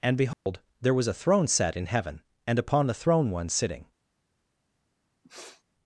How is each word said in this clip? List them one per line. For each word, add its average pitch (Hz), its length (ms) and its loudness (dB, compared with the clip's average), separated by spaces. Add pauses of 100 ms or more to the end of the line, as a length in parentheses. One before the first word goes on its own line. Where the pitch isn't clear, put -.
And 127 140 0
behold, 120 440 -4 (200)
there 131 140 4
was 127 120 2
a 104 60 -2
throne 185 320 2
set 87 320 0
in 90 80 -4
heaven, 90 380 -4 (240)
and 117 100 2
upon 143 280 2
the 120 80 0
throne 160 380 2
one 85 180 -4
sitting. 80 360 -4 (2000)